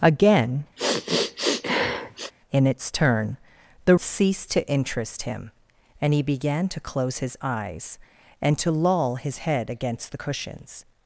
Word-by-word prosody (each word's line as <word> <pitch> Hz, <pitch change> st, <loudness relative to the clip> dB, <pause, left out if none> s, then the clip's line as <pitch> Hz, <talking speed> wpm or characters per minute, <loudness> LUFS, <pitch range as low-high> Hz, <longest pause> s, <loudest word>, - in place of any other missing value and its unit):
Again, 145 Hz, -, +6 dB, 1.9 s
in 135 Hz, -1 st, +5 dB
its 130 Hz, -1 st, -1 dB
turn, 120 Hz, -5 st, +2 dB, 0.5 s
the 180 Hz, -, +9 dB
ceased 195 Hz, +1 st, 0 dB
to 175 Hz, -, +2 dB
interest 130 Hz, -5 st, -2 dB
him, -, -, -8 dB, 0.5 s
and 150 Hz, +1 st, +3 dB
he 145 Hz, 0 st, +3 dB
began 145 Hz, +5 st, -1 dB
to 165 Hz, -3 st, -8 dB
close 130 Hz, -3 st, -3 dB
his 130 Hz, -2 st, -5 dB
eyes 120 Hz, -6 st, -6 dB, 0.4 s
and 145 Hz, +1 st, +3 dB
to 170 Hz, -, +1 dB
loll 160 Hz, -6 st, +2 dB
his 135 Hz, 0 st, -6 dB
head 145 Hz, -9 st, -1 dB
against 120 Hz, -1 st, -6 dB
the -, -, -9 dB
cushions. 145 Hz, -2 st, -8 dB
140 Hz, 130 wpm, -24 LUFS, 125-160 Hz, 1.9 s, the